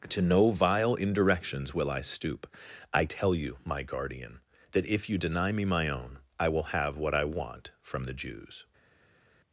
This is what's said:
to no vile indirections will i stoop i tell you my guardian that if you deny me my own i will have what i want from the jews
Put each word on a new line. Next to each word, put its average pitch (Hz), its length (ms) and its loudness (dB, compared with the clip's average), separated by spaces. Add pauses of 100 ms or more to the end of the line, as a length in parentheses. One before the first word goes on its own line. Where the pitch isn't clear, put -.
to - 120 0
no 90 280 8
vile 104 460 4
indirections 92 760 2
will 76 160 0
i 67 120 -4
stoop - 460 -6 (440)
i 82 140 4
tell 90 320 2
you 71 280 -4
my 71 200 -4
guardian 64 560 -8 (320)
that 95 140 2
if 104 240 -2
you 101 80 0
deny 87 360 0
me 104 140 0
my 85 240 2
own 64 300 -6 (200)
i 82 100 2
will 78 220 0
have 73 260 -2
what 76 180 -2
i 73 100 2
want 73 460 -6 (100)
from - 220 -8
the 64 100 -6
jews - 540 -14 (840)